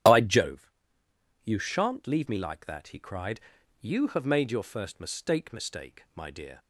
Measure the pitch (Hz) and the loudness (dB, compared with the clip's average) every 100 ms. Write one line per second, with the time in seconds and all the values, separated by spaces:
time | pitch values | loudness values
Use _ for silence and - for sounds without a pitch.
0 | 113 117 110 113 78 67 - _ _ _ | 10 8 8 4 4 -8 -18 _ _ _
1 | _ _ _ _ - 104 - - 226 254 | _ _ _ _ -4 -4 -2 0 -2 -2
2 | - 156 139 104 85 78 - 73 - - | -2 -2 -2 -4 -4 -8 -12 -14 -14 -18
3 | - 95 92 113 - _ _ _ 110 220 | -10 -8 -6 -8 -12 _ _ _ -4 -2
4 | 285 170 135 147 131 117 - 113 98 - | 0 -2 0 0 2 -4 -4 -8 -8 -10
5 | - - - 160 - 113 - 85 67 - | -10 -8 -2 -2 -2 -12 -10 -10 -14 -20
6 | - - 78 73 69 67 | -20 -14 -12 -12 -14 -16